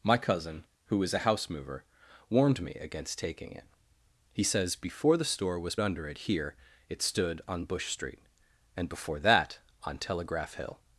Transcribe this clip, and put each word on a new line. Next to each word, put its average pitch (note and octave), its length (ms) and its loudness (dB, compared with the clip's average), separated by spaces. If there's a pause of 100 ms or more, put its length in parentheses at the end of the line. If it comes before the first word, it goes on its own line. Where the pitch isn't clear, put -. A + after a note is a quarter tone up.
My A#2 140 8
cousin, D#2+ 480 0 (200)
who G2+ 180 4
is F2+ 100 0
a F#2+ 120 0
house A2 220 2
mover, C2+ 360 -8 (460)
warned C3+ 300 6
me E2 140 -6
against D2+ 460 -8
taking - 320 -6
it. - 140 -14 (680)
He - 80 -2
says G2 340 2
before - 400 2
the E3 100 0
store F2+ 340 -2
was E2+ 220 -4
under E2+ 280 -2
it D2 100 -10
here D2+ 360 -2 (340)
it - 140 -6
stood E2+ 460 0
on F2 160 -4
Bush E2+ 260 -4
Street, - 300 -8 (560)
and F2 120 -4
before D#2 320 -6
that F#2 380 4 (240)
on D2 160 -8
Telegraph E2+ 560 -4
Hill." - 260 -10 (180)